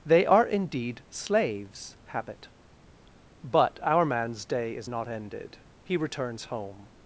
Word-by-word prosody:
They 165 +4 +7
are 210 +5 +8
indeed 135 - -3
slaves 105 - -2
habit. - - -8 1.0
But - - +3
our 170 +3 +5
man's 115 -6 -2
day 115 +1 -2
is 120 - -9
not 115 -1 -5
ended. 110 -3 -10 0.2
He 180 -1 -1
returns 130 -8 -4
home. 100 -3 -10
120 Hz, 130 wpm, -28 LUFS, 110-165 Hz, 1.0 s, are